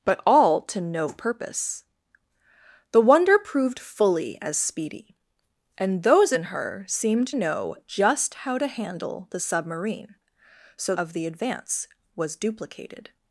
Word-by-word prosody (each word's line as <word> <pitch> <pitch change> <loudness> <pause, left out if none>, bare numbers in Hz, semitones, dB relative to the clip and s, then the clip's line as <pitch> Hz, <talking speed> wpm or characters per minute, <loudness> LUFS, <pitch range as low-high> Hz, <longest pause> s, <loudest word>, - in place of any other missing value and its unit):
But - - +1
all - - +7
to 200 - -6
no 165 -3 -3
purpose. 235 +7 -5 1.1
The 230 - +8
Wonder 340 - +7
proved 275 -11 -2
fully 185 -6 0
as 150 0 -3
speedy, 160 +8 -4 0.6
and 190 -2 -2
those 390 +6 +7
in 255 - +1
her 190 +2 -7
seemed 225 +5 +1
know 255 - -3
just 210 +7 +2
how 255 -2 -5
to 285 +2 -1
handle 205 -8 -8
the 185 - -7
submarine, 180 +6 -4 0.6
so 190 - -2
of 170 -2 -4
the 165 -1 -5
Advance 170 +10 -4 0.3
was 160 -1 -5
duplicated. 220 +4 -8
205 Hz, 130 wpm, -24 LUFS, 170-250 Hz, 1.1 s, The